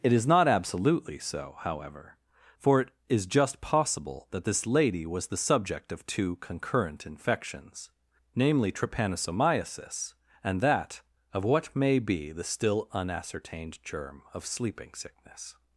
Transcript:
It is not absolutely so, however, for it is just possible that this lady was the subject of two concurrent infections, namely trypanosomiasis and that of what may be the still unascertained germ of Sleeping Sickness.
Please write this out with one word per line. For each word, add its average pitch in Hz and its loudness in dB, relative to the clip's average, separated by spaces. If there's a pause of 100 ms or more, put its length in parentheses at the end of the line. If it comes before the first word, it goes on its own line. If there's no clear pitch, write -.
It 127 6
is 117 4
not 170 8
absolutely 95 2
so, 69 -8
however, 73 -8 (400)
for 135 6
it - -4 (160)
is 101 2
just 139 2
possible 76 -2
that 92 -6
this - 0
lady 113 2
was 87 -4
the 98 -6
subject 98 0
of - -10
two 90 -2
concurrent 85 -4
infections, - -6 (440)
namely 123 2
trypanosomiasis 104 -2 (300)
and 95 0
that 127 0 (320)
of 95 0
what 139 0
may 135 4
be 85 -2
the 82 -8
still 107 0
unascertained 82 -6
germ 71 -10 (120)
of 90 -8
Sleeping - -6
Sickness. - -16 (180)